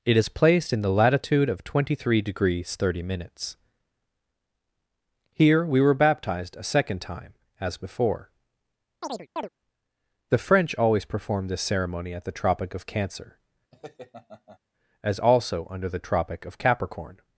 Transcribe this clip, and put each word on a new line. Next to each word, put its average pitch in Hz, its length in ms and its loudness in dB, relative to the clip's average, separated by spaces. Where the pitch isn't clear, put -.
It 117 140 4
is 110 120 2
placed 165 440 4
in 110 80 -2
the 98 100 2
latitude 135 560 4
of 101 160 -6
twenty 143 320 -2
three 113 280 2
degrees 92 520 -2
thirty 90 280 -2
minutes. - 520 -8
Here 160 320 4
we 147 160 2
were 139 140 6
baptized 131 640 0
a - 60 -12
second 110 380 0
time, 87 340 -12
as 92 180 -4
before. - 540 -4
The 123 80 2
French 185 360 2
always 113 300 2
perform 101 440 -4
this 92 140 -4
ceremony 90 520 -4
at 87 100 -10
the 95 80 -8
tropic 92 420 -2
of - 140 -10
Cancer, - 500 -6
as 104 160 -2
also 117 500 2
under 92 200 -6
the 90 100 -6
tropic 92 480 -2
of - 120 -16
Capricorn. 147 600 -2